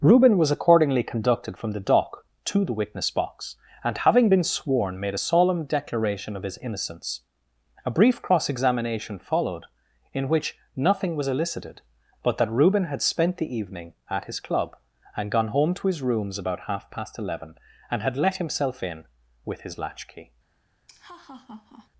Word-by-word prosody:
Reuben 245 -3 +8
was 160 -3 +4
accordingly 145 -4 +5
conducted 115 -5 -1
from 110 +2 -5
the 105 - -5
dock 95 - +2 0.2
to 200 - +2
the 175 - -2
witness 105 -1 -2
box, - - -5 0.3
and, - - -1
having 240 -4 +6
been 190 -2 +6
sworn, 120 - 0
made 100 0 -3
a 100 - -2
solemn 175 -1 +3
declaration 110 -8 -2
of 95 - -8
his 100 -2 -6
innocence. 100 -8 -5 0.7
A - - -1
brief 235 +7 +5
cross 175 -5 +2
examination 120 -6 -1
followed, - - -2 0.5
in 135 0 -3
which 155 0 0 0.2
nothing 180 +4 +1
was 145 -3 -2
elicited, 160 +6 -3 0.4
but - - +1
that 115 -2 +2
Reuben 180 - +4
had 140 -4 -6
spent 175 +2 +2
the 155 -7 -4
evening 90 -6 -7 0.2
at - - -2
his - - -6
club - - -2 0.4
and 105 0 -4
gone 115 -1 +2
home 150 +10 +2
to 195 - -2
his 175 -7 -1
rooms 105 -6 -1
about 90 -1 -4
half 100 -1 -6
past - - -9
eleven 80 0 -6 0.4
and - - -1
had 130 0 -2
let 190 +5 +2
himself 140 -6 -2
in 80 -3 -6 0.4
with - - -6
his - - -11
latchkey. 60 - -10
130 Hz, 165 wpm, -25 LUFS, 105-170 Hz, 0.7 s, Reuben